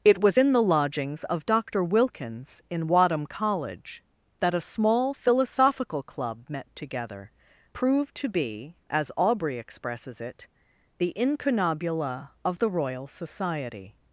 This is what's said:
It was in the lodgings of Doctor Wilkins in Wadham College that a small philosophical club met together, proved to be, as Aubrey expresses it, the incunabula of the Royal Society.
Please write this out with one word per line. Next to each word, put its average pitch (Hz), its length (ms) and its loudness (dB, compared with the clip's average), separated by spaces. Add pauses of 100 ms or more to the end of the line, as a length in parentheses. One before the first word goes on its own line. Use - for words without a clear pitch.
It 202 200 8
was 208 160 6
in 269 160 6
the 240 80 6
lodgings 147 640 0
of 165 200 -4
Doctor 220 380 0
Wilkins 160 840 -2
in 165 180 -4
Wadham 175 380 4
College 160 760 -4 (380)
that 175 140 2
a 170 80 0
small 233 520 0
philosophical 254 920 2
club 120 440 -6
met 143 260 -8
together, 113 580 -8 (400)
proved 277 440 0
to 277 120 -4
be, 139 480 -4 (140)
as 151 260 0
Aubrey 170 420 0
expresses 117 640 -8
it, - 280 -12 (500)
the 175 180 -2
incunabula 165 1160 -2 (120)
of 180 140 -2
the 226 120 0
Royal 139 380 -4
Society. 139 880 -6 (160)